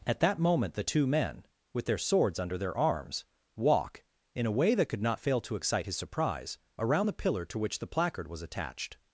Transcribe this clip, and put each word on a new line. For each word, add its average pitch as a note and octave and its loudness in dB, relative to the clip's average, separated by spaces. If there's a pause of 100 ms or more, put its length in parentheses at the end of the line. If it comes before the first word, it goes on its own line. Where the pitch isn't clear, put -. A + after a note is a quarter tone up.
At A#2 0
that F3+ 2
moment E3 4
the G#2 -4
two D3 2
men, C3 0 (280)
with A#2+ -4
their G#2+ 0
swords B2 2
under F2+ -2
their F#2+ -2
arms, C3 -2 (300)
walk, A2 0 (300)
in A#2+ 0
a A2 2
way D#3+ 4
that G3 4
could G2+ -4
not A2+ 0
fail C3 2
to - -4
excite F#2 -2
his F#2+ -6
surprise, E2+ -4 (180)
around D3+ 2
the G#3+ 0
pillar G#2 0
to - -6
which G#2+ -2
the G2 -6
placard D#3+ -2
was D#2+ -8
attached. - -8 (160)